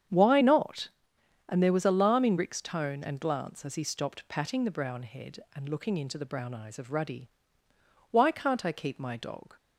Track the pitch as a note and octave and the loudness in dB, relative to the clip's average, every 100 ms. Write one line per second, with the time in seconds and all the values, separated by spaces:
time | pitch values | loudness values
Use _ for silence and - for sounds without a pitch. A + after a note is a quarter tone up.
0 | _ F3 G#3 C#4 B3 D4+ - - - _ | _ 4 6 8 6 6 2 -10 -16 _
1 | _ _ _ _ - F3+ F3+ F#3 G3 F#3+ | _ _ _ _ -2 2 4 4 4 4
2 | G3+ B3 B3 E3+ - - - E3+ D3 C#3 | 4 4 4 2 -2 -6 -6 -4 -4 -6
3 | D3+ C#3 D#3+ C#3 - - - - D3+ - | -8 -6 -4 -4 -6 -10 -10 -6 -6 -4
4 | C#3+ - - - D3 C4 A#3 D3+ C3 B2 | -6 -6 -8 -6 -2 -2 -2 -4 -6 -6
5 | A#2+ C3 B2+ - - C#3+ C#3 D3+ - F#3 | -12 -12 -14 -16 -16 -12 -6 -4 -2 -2
6 | C3+ D3+ C3+ C3+ B2 A#2+ A2 B2 A#2+ D3+ | -4 -8 -6 -6 -6 -10 -12 -14 -4 -4
7 | D3+ B2 B2 _ _ _ _ _ _ _ | -4 -8 -14 _ _ _ _ _ _ _
8 | _ A3+ C#4+ - C#4 B3 F3 - C#3 - | _ 4 4 2 -2 0 -2 -4 -6 -6
9 | C3 A#2 - - - - _ | -8 -8 -10 -12 -16 -20 _